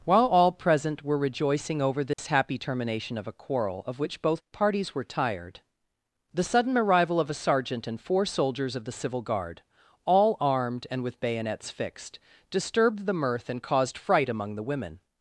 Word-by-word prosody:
While 210 +8 +7
all 180 -6 +7
present 160 -3 +1
were 145 +1 +1
rejoicing 140 +3 -1
over 135 +1 +1
this 145 +1 -4
happy 135 -2 +2
termination 120 -3 -4
of 105 - -7
a - - -8
quarrel 95 -1 -3
of 125 +1 -8
which 150 +3 -4
both 160 0 +1
parties 200 -4 0
were 135 - -3
tired, 105 - -4 0.7
the 180 - +1
sudden 245 +6 +3
arrival 175 -6 +4
of 160 -2 +1
a 150 - -5
sergeant 125 -3 0
and 115 0 -7
four 190 +2 +1
soldiers 135 -8 -1
of 125 - -6
the 125 - -8
Civil 125 -2 -5
Guard, 90 -5 -4 0.4
all 205 +4 +6
armed 125 -3 0
and 130 -1 -3
with 125 0 -6
bayonets 115 -3 -3
fixed, - - -9 0.3
disturbed 210 +2 +2
the 205 - +1
mirth 125 -7 -2
and 125 -1 -5
caused 130 -3 +1
fright 135 - +3
among 105 -3 -4
the 105 - -7
women. 120 - -6
140 Hz, 180 wpm, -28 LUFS, 120-175 Hz, 0.7 s, While